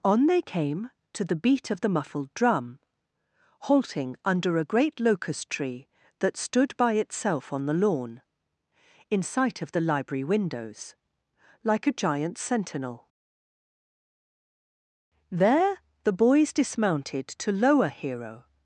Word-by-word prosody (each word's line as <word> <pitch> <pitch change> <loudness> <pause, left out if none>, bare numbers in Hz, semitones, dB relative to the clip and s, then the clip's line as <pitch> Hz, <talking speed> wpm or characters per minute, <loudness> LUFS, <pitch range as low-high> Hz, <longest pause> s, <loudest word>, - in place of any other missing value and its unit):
On 205 +8 +5
they 355 +2 +5
came 170 - -4 0.2
to 205 - -3
the 180 -1 -1
beat 255 - +2
of 210 -4 -3
the 225 - +1
muffled 145 -5 -3
drum, 140 - +1 0.8
halting 155 - +1
under 180 -3 +1
a 160 - 0
great 260 - +1
locust 215 -10 0
tree 130 -2 -5 0.3
that 190 - 0
stood 255 +3 +1
by 240 -2 +3
itself 210 - -2
on 140 0 -3
the 150 - 0
lawn, 140 - 0 0.9
in 205 -2 +2
sight 255 +4 -1
of 165 - -8
the 175 - +1
library 145 -4 -1
windows, 140 - -3 0.7
like 215 +2 +1
a 285 - +3
giant 150 +4 -2
sentinel. 155 - -4 2.2
There 280 - +4 0.3
the 215 - +2
boys 270 +10 +5
dismounted 170 - -1
to 210 - -4
lower 255 +6 +4
Hero 120 -4 -9
190 Hz, 130 wpm, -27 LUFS, 145-235 Hz, 2.2 s, On